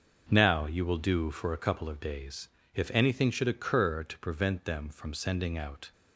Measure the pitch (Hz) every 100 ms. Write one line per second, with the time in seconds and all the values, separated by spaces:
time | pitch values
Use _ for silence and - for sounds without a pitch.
0 | _ _ - 107 104 80 76 82 87 85
1 | 95 90 78 73 87 80 - 85 80 73
2 | 78 71 69 - - _ _ - - 113
3 | 131 120 131 - 123 117 - 131 92 80
4 | 80 - 90 78 98 95 - 78 76 -
5 | 78 76 - 92 90 82 73 69 - _
6 | _